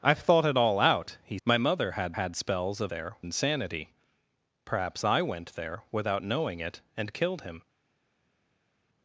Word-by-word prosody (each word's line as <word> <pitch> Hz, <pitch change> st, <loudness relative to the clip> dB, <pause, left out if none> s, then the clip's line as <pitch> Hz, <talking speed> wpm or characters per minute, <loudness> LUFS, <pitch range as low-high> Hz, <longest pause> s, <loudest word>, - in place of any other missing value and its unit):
"I've 145 Hz, +2 st, +6 dB
thought 165 Hz, -3 st, +6 dB
it 145 Hz, -3 st, +3 dB
all 115 Hz, -5 st, +5 dB
out," -, -, +4 dB
he. -, -, -8 dB
"My 120 Hz, 0 st, +6 dB
mother 150 Hz, +10 st, +1 dB
had 90 Hz, -4 st, -4 dB
had 90 Hz, 0 st, -3 dB
spells 95 Hz, +3 st, -2 dB
of 105 Hz, -3 st, -3 dB
there 85 Hz, +1 st, -7 dB
insanity. 85 Hz, -, -2 dB, 0.7 s
Perhaps -, -, -3 dB
I -, -, +5 dB
went 85 Hz, 0 st, -5 dB
there, 85 Hz, +1 st, -7 dB
without 105 Hz, -3 st, -1 dB
knowing 110 Hz, -, -2 dB
it, 85 Hz, +1 st, -7 dB, 0.2 s
and 105 Hz, -1 st, -5 dB
killed 175 Hz, +3 st, -1 dB
him. 85 Hz, -2 st, -12 dB
100 Hz, 160 wpm, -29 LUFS, 85-130 Hz, 0.7 s, I've